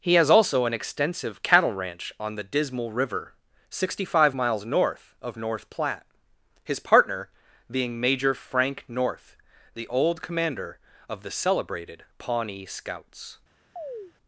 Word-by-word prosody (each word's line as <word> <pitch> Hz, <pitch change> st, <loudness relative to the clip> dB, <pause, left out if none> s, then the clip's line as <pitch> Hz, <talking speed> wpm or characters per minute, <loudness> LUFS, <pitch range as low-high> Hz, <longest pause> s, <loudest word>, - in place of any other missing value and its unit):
He 175 Hz, -2 st, +4 dB
has 165 Hz, -3 st, +7 dB
also 155 Hz, -, +7 dB
an 120 Hz, -, -1 dB
extensive 145 Hz, +9 st, -3 dB
cattle 175 Hz, -8 st, +6 dB
ranch 95 Hz, -2 st, -7 dB
on 110 Hz, 0 st, -5 dB
the 105 Hz, -1 st, -6 dB
Dismal 125 Hz, +1 st, -2 dB
river, 125 Hz, 0 st, -3 dB, 0.3 s
sixty 190 Hz, +1 st, -2 dB
five 155 Hz, -6 st, +4 dB
miles 120 Hz, -5 st, -1 dB
north 115 Hz, -, -1 dB
of -, -, -8 dB
North 110 Hz, 0 st, -6 dB
Platte, -, -, -3 dB, 0.6 s
his -, -, -3 dB
partner -, -, +4 dB, 0.4 s
being 125 Hz, -2 st, -2 dB
Major 135 Hz, +2 st, +2 dB
Frank 130 Hz, +1 st, -1 dB
North, 125 Hz, +1 st, -4 dB, 0.4 s
the 115 Hz, 0 st, -8 dB
old 165 Hz, +7 st, +1 dB
commander 165 Hz, -4 st, -3 dB, 0.3 s
of -, -, -8 dB
the -, -, -9 dB
celebrated 85 Hz, -1 st, -2 dB, 0.2 s
Pawnee 110 Hz, -6 st, -4 dB
scouts. -, -, -10 dB
125 Hz, 135 wpm, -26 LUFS, 115-150 Hz, 0.6 s, has